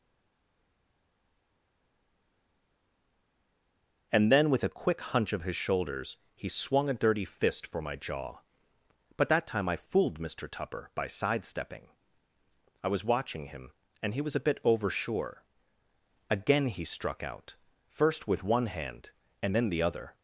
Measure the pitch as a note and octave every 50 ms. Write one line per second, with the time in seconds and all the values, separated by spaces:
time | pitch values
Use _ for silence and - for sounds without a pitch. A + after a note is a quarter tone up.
0 | _ _ _ _ _ _ _ _ _ _ _ _ _ _ _ _ _ _ _ _
1 | _ _ _ _ _ _ _ _ _ _ _ _ _ _ _ _ _ _ _ _
2 | _ _ _ _ _ _ _ _ _ _ _ _ _ _ _ _ _ _ _ _
3 | _ _ _ _ _ _ _ _ _ _ _ _ _ _ _ _ _ _ _ _
4 | _ _ - G#2+ G#2+ A2 C3 C#3+ D#3 D3+ C#3 A#2+ - - - - - F3+ F3 -
5 | - - - B2+ A2 - - F#2 E2+ F#2 F2 - - - G2 F#2 F2 D2 C2+ C2+
6 | C2 - - _ _ _ _ - - F#2+ - - - - C3+ C#3 C#3+ C#3+ B2+ A2
7 | - A2 G#2+ G#2+ F#2+ - - _ - F2+ - - - - - E2+ D#2 D2 C#2+ C#2+
8 | - - D2 C2+ C2 B1 - - _ _ _ _ _ _ _ _ _ _ _ _
9 | _ _ - - C#3+ - D#3 E3 - - - A2 F#2+ F2+ E2+ - - _ - G3
10 | F#3+ C3 D#2+ D#2 E2 D#2 - - - D#2 - - D2+ - - G#1+ - - _ -
11 | C#2+ C2+ - - - G2+ A2+ A2 F#2+ - - - - _ - G#1+ G#1 - _ _
12 | _ _ _ _ _ _ _ _ _ _ _ _ _ _ _ _ - F#2+ G2+ F#2
13 | G2+ A2 A#2 B2+ C3+ - - D#2+ D2 C#2 - C2+ B1+ B1 _ _ _ _ _ -
14 | - A2 A2+ C3+ D3+ D3+ C#3+ C#3 - D3+ C#3 - - A#2+ A2+ G#2+ G#2 F#2+ - -
15 | - - A2+ F#2+ D2 B1 - - _ _ _ _ _ _ _ _ _ _ _ _
16 | _ _ _ _ _ _ A2 G2+ G2+ - C#3+ D3 C#3+ B2 F#2+ - E2 - - -
17 | - D#2+ C#2 _ - C#2 A#1 G#1 _ - - _ _ _ _ _ _ _ _ -
18 | D3+ D#3+ D#3 - - - F#2+ - F2+ F#2+ A2+ B2 B2 G#2 E2+ E2+ D2 C2 A#1+ A#1
19 | - - _ _ _ _ _ _ - G2+ F#2+ A2+ A#2+ G#2 F2 D#2+ D#2+ F2 D#2 A#1+
20 | A#1+ - - _